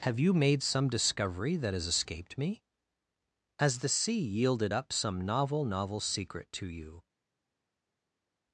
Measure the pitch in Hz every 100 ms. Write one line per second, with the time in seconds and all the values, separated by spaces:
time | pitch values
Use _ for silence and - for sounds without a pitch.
0 | 131 117 170 180 139 143 - 135 139 113
1 | - - 98 87 120 175 113 95 85 85
2 | - 80 - - 160 - _ _ _ _
3 | _ _ _ _ _ - 143 123 143 -
4 | - 233 127 101 127 127 104 107 - -
5 | 113 92 95 120 139 151 131 95 98 104
6 | - - 95 85 - - 92 82 78 85
7 | _ _ _ _ _ _ _ _ _ _
8 | _ _ _ _ _